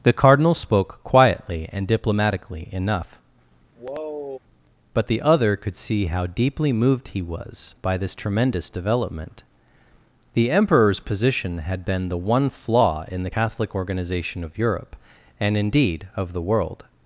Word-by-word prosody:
The 120 - +6
Cardinal 145 +6 +7
spoke 100 -9 0
quietly 105 -11 +4
and 100 -1 -5
diplomatically 105 -6 -1
enough; 95 -2 -4 1.8
but - - 0
the 115 0 0
other 130 -10 +4
could 105 -2 -8
see 105 -2 -1
how 90 +2 -3
deeply 135 - 0
moved 125 +2 +1
he 95 - -5
was 85 -1 -9
by 95 0 0
this 95 0 -5
tremendous 105 - -1
development. 90 -4 -4 0.9
The 120 +4 +2
Emperor's 115 - +5
position 105 -5 -1
had 90 +3 -6
been 95 -1 -2
the 90 - -4
one 120 +10 +1
flaw 110 -11 +1
in 90 0 -6
the 95 - -8
Catholic 110 -2 -2
organization 90 -2 -4
of 80 +3 -12
Europe 110 -5 -2 0.5
and 105 +1 +2
indeed 105 - +1
of 95 -3 -5
the 90 -1 -5
world. 110 +5 -2
105 Hz, 140 wpm, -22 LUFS, 90-120 Hz, 1.8 s, Cardinal